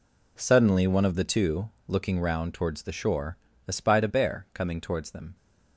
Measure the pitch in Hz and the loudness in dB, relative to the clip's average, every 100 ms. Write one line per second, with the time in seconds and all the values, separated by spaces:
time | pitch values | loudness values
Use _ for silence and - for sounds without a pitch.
0 | _ _ _ - - 127 113 92 92 95 | _ _ _ -14 4 6 6 4 4 4
1 | 98 87 80 113 90 78 113 _ - 92 | 2 0 -2 0 0 -2 -6 _ -4 -4
2 | - 92 87 80 85 - 85 76 - - | -2 -2 0 -2 -4 -4 -4 -4 -10 -4
3 | 113 78 73 - _ _ - - - 107 | -2 -2 -4 -12 _ _ -10 -4 2 2
4 | 104 131 117 90 - - 90 82 - 85 | 2 0 -2 -4 -14 -6 -4 -4 -4 -6
5 | 76 - 80 - _ _ _ | -6 -14 -16 -18 _ _ _